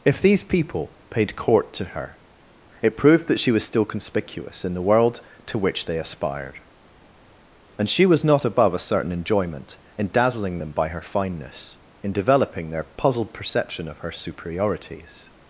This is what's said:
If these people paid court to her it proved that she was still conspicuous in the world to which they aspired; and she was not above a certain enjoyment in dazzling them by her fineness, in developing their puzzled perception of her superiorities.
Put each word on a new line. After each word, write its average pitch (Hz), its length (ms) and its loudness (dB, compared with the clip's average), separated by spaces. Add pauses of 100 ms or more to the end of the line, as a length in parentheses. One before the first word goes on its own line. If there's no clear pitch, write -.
If 143 160 2
these 196 240 4
people 151 560 -4 (100)
paid 107 260 -2
court - 380 2
to - 120 -6
her - 340 -12 (640)
it 110 160 0
proved 160 300 6
that 117 120 0
she - 120 2
was 107 120 4
still 110 220 2
conspicuous - 800 -6
in 90 80 -2
the 90 80 -4
world 117 400 4 (240)
to - 140 -4
which 95 240 0
they 82 140 -4
aspired; 71 640 -6 (1160)
and 104 120 0
she - 160 6
was 170 180 4
not 147 220 4
above 107 280 4
a 90 120 -2
certain 87 260 0
enjoyment 87 680 -4 (200)
in 101 120 -2
dazzling 110 520 0
them 76 120 -8
by 78 180 -2
her 82 120 -8
fineness, 90 760 -4 (240)
in 101 80 -4
developing 98 600 0
their 80 120 -4
puzzled 120 480 -2
perception - 560 -4
of 76 120 -14
her 82 120 -8
superiorities. 85 1200 -6 (180)